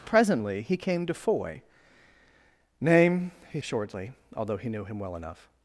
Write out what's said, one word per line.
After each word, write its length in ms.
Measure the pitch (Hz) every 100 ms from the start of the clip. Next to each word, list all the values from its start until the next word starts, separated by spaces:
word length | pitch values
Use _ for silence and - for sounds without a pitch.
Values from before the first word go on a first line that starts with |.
Presently 560 | - 220 214 147 104 98
he 160 | 107 180
came 280 | - 175
to 80 | 175
Foy. 480 | 160 - 160 90 78 _ _ _ - _ _ _ _ _ _ _ _
"Name?" 520 | 143 170 175 180 180 - -
he 100 | 151
shortly, 520 | - 120 104 101 98 - _ -
although 200 | 107 101
he 120 | 117
knew 160 | 107
him 140 | 95 104
well 180 | 95 87
enough. 320 | 80 82 - _